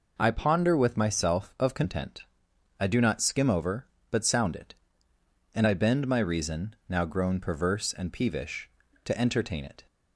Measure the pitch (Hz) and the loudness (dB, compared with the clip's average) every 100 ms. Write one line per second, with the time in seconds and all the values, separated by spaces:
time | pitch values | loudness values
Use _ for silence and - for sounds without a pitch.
0 | _ - 113 113 147 165 175 160 120 - | _ 0 0 2 0 2 4 4 4 2
1 | 107 - 85 90 - - 127 - 160 80 | 0 2 2 0 -2 -2 -2 0 -2 -2
2 | 65 - - _ _ _ _ _ 98 120 | -8 -12 -20 _ _ _ _ _ 0 4
3 | 117 - - - 135 90 85 110 - _ | 2 2 -2 2 2 2 0 -4 -8 _
4 | _ 113 - 123 101 - - - _ _ | _ -2 0 0 0 -4 -14 -20 _ _
5 | _ _ _ _ _ - 110 92 107 135 | _ _ _ _ _ 2 2 4 2 2
6 | 135 123 92 82 76 80 104 - - 90 | 0 0 0 0 -2 -4 -6 -10 -4 -2
7 | 85 92 92 92 92 76 87 104 - - | 0 0 0 -2 -4 -2 0 0 -4 -6
8 | 90 - 123 73 69 - - _ _ _ | -8 -2 -2 -2 -6 -10 -14 _ _ _
9 | - - 120 120 - 78 67 - _ _ | -6 -2 0 0 -2 -6 -8 -16 _ _
10 | _ | _